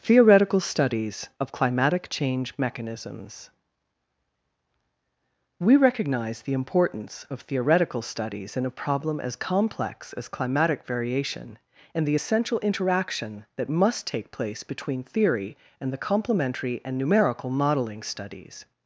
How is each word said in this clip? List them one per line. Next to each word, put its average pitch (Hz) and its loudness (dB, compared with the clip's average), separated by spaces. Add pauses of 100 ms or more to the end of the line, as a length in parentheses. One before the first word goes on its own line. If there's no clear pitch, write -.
Theoretical 202 8
Studies 113 -2 (100)
of 135 -2
Climatic 131 2
Change 131 -2
Mechanisms 113 -8 (2000)
We 214 6
recognize 139 2
the 135 -4
importance 131 -2
of 131 -8
theoretical 135 2
studies 107 -6
in 127 -2
a 127 -4
problem 147 -4
as 120 -6
complex - -2
as - -8
climatic 139 -2
variation 120 -4 (340)
and 160 0
the 147 2
essential 220 0
interaction 180 -2 (100)
that 127 -4
must 185 2
take - -6
place 107 -6
between 131 -6
theory 135 0 (240)
and 131 -2
the 131 -8
complementary 151 0
and 131 -6
numerical 143 2
modeling 131 0
studies. - -12 (200)